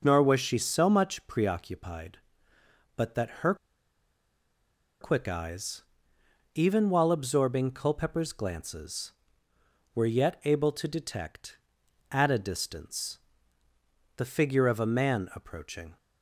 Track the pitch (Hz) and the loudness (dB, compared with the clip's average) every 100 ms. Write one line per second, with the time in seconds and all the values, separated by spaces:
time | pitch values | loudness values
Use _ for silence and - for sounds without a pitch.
0 | 143 143 139 135 - 117 - - 180 208 | 6 6 6 4 2 -2 -2 2 4 4
1 | 190 - - - 101 87 - 90 87 82 | 2 -4 -6 0 0 0 -8 -12 -10 -12
2 | 85 - _ _ _ _ _ _ _ - | -12 -18 _ _ _ _ _ _ _ -4
3 | 117 - 117 - 165 202 _ _ _ _ | -4 -2 -6 -2 -2 -2 _ _ _ _
4 | _ _ _ _ _ _ _ _ _ _ | _ _ _ _ _ _ _ _ _ _
5 | - 147 - 87 82 90 - - _ _ | -2 -2 -2 -6 -6 -10 -12 -12 _ _
6 | _ _ _ _ _ - 175 214 208 175 | _ _ _ _ _ 0 2 2 4 4
7 | 165 165 127 143 131 127 131 127 147 151 | 4 2 2 2 2 0 -2 0 -2 -2
8 | 160 165 160 - 98 82 - 82 85 - | -4 -4 -6 -6 -6 -6 -10 -14 -12 -12
9 | - _ _ _ _ _ _ _ _ 117 | -12 _ _ _ _ _ _ _ _ -2
10 | 113 117 151 - 147 147 151 147 151 156 | 0 2 0 0 0 2 2 -2 -6 -6
11 | - 101 78 - - - _ _ _ _ | -6 -8 -8 -12 -20 -20 _ _ _ _
12 | _ 135 143 123 98 87 - 80 - - | _ 2 2 2 -2 -6 -8 -10 -12 -10
13 | - - _ _ _ _ _ _ _ _ | -10 -12 _ _ _ _ _ _ _ _
14 | _ - 127 - 147 135 127 113 113 117 | _ -8 -6 0 2 4 4 2 0 0
15 | 139 117 92 - - 85 - - 82 82 | 0 0 -4 -12 -14 -14 -12 -14 -14 -18
16 | _ _ | _ _